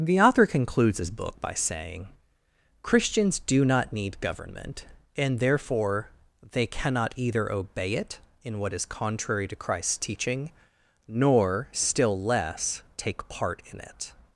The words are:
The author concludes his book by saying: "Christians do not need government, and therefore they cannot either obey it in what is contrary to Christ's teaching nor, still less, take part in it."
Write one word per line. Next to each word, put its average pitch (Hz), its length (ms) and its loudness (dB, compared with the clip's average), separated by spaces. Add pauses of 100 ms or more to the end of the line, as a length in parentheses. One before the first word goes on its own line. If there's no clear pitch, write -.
The 180 160 4
author 233 280 8
concludes 120 500 2
his 85 140 -4
book 90 300 -10
by - 120 -6
saying: 85 540 -6 (760)
"Christians 214 580 2
do 135 240 2
not 131 300 2
need 101 260 -4
government, - 680 -8 (280)
and 135 240 0
therefore 110 720 0 (440)
they 123 120 2
cannot 123 500 -2
either 113 360 -2
obey 98 420 -4
it - 260 -6 (240)
in 113 140 -8
what 101 160 -4
is - 140 -6
contrary 107 600 -4
to 104 80 -10
Christ's - 440 -4
teaching 127 520 -6 (560)
nor, 113 640 4
still 107 480 0
less, 95 640 -2 (160)
take - 320 -8
part - 320 -6 (100)
in - 80 -14
it." - 340 -14 (220)